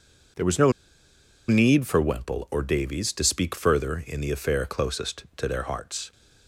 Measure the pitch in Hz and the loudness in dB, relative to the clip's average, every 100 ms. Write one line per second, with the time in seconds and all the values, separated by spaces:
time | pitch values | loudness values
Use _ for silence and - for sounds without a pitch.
0 | _ _ _ - 90 90 143 - _ _ | _ _ _ -2 0 4 4 4 _ _
1 | _ _ _ _ - 110 117 147 127 85 | _ _ _ _ 2 4 6 4 4 2
2 | 78 58 - 64 - 73 69 71 67 71 | 2 -2 -6 -8 -4 -4 0 -2 -2 -4
3 | 110 - 76 - 85 - 85 73 65 80 | -6 -2 -2 0 -4 0 2 2 0 -6
4 | 78 73 71 71 - 71 69 - 73 - | -6 -6 -4 -4 -2 -2 -2 -4 -4 -4
5 | - - - - 65 64 65 64 - - | -8 -10 -18 -8 -6 -4 -6 -8 -8 -12
6 | - _ _ _ | -12 _ _ _